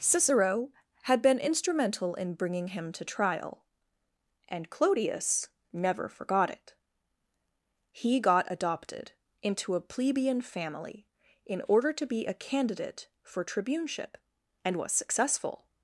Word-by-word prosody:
Cicero 250 - +5 0.3
had 255 -2 +4
been 265 0 +7
instrumental 285 - +1
in 180 -2 -4
bringing 180 +1 -3
him 170 -4 -7
to 175 - -9
trial, - - -2 0.8
and 170 -2 -8
Clodius 360 +7 +2 0.2
never 185 +1 -1
forgot 190 -2 +1
it. - - -14 1.2
He 245 +2 +1
got 185 -6 +4
adopted 180 - -4 0.3
into 200 -2 -1
a 175 - 0
plebeian 265 +5 0
family 175 -1 -8 0.4
in 190 -3 -5
order 235 +9 +5
to 300 -1 -4
be 230 -4 -3
a - - -2
candidate 240 +1 -3
for 180 - -6
tribuneship, 280 - -4 0.5
and - - 0
was - - -2
successful. - - +1
210 Hz, 120 wpm, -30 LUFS, 180-270 Hz, 1.2 s, been